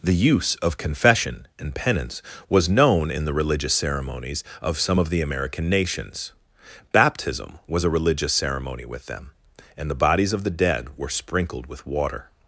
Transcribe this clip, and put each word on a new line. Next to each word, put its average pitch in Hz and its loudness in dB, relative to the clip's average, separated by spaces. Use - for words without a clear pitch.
The 90 4
use 107 4
of - -2
confession 78 2
and - -6
penance 80 -4
was 90 4
known 95 4
in 73 -2
the 73 -2
religious 76 0
ceremonies 67 -4
of 80 -4
some 90 2
of 85 2
the 85 0
American 71 -4
nations. 90 -2
Baptism 64 2
was 82 0
a 85 2
religious 80 2
ceremony 65 -4
with 60 -12
them, 62 -12
and 76 -6
the 67 -4
bodies 90 4
of 101 -4
the 95 -2
dead 78 0
were 71 -6
sprinkled 85 -4
with - -14
water. 71 -4